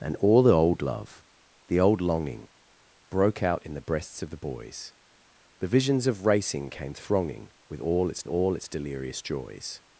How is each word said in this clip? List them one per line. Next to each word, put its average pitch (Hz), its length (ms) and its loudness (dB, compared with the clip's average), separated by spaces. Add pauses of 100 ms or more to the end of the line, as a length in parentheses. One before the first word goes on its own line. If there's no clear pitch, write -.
And 78 140 -4
all 110 260 8
the 127 100 8
old 85 300 6
love, 57 420 -8 (440)
the 87 120 2
old 95 220 4
longing, 80 480 -4 (600)
Broke 98 320 2
out 87 220 0
in 76 100 -10
the 69 60 -8
breasts - 420 -4
of 76 80 -10
the 73 60 -12
boys, 60 560 -12 (680)
The 92 80 -4
visions 131 400 2
of 101 180 -2
racing 101 460 0
came 71 240 -10
thronging 85 580 -4 (160)
With 76 100 -12
all 87 300 0
its - 160 -10
all 90 280 0
its - 140 -12
delirious 69 540 -8
joys. 57 600 -10 (180)